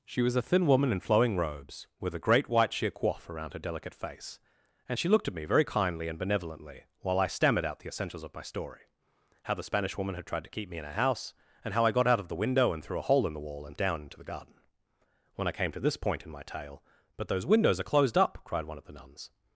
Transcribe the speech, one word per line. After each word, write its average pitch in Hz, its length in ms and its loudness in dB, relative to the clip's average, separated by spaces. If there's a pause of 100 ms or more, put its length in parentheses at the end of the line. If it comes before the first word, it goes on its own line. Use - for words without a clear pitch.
She - 160 -2
was 123 140 4
a 127 60 4
thin 180 260 4
woman 139 240 6
in 95 80 2
flowing 113 380 4
robes, 76 500 -4 (120)
with 90 160 -2
a 85 40 -2
great 117 300 2
white 113 240 4
sheer - 180 -2
coif - 380 -2
around 80 240 -8
her 82 60 -8
delicate 82 340 -6
face; - 460 -12 (500)
and 120 80 -2
she - 100 -2
looked 208 200 4
at 98 80 -4
me 78 100 -4
very 117 180 4
kindly 87 440 0
and 80 100 -4
benevolently 82 680 -4 (160)
while 92 180 2
I 95 80 2
stammered 107 380 2
out 76 140 -4
the - 80 -12
essentials 85 360 -6
of 78 100 -12
my 82 80 -12
story 76 400 -8 (600)
how 110 100 -4
the 92 100 -4
Spanish 98 320 -2
Woman 98 200 -2
had 87 100 -8
tried 82 180 -4
to - 80 -18
keep 104 180 -8
me 85 80 -8
in 76 80 -8
her 73 80 -10
house, 123 400 -2 (300)
and 107 100 -6
how 113 100 2
I 113 80 4
got 120 140 2
out 123 140 4
of 87 80 -8
the 82 80 -4
window 120 380 2
and 80 100 -6
through 85 160 -4
a 73 80 -4
hole 131 180 4
in 80 80 -2
the 76 60 -6
wall 73 260 -8
and 73 100 -12
down 87 300 -2
into 71 160 -14
the 69 60 -16
garden. - 300 -10 (800)
When 98 100 -2
I 87 60 0
came 90 200 -2
to - 80 -10
this 139 160 0
point 87 280 -2
in 80 80 -12
my 71 120 -12
tale, 73 400 -10 (320)
"But 110 120 -6
those 95 160 0
windows 135 360 4
are - 100 -6
closed 143 280 4
up!" - 260 2
cried 80 220 -4
one 78 120 -8
of 69 60 -14
the - 80 -16
nuns. 69 400 -16 (240)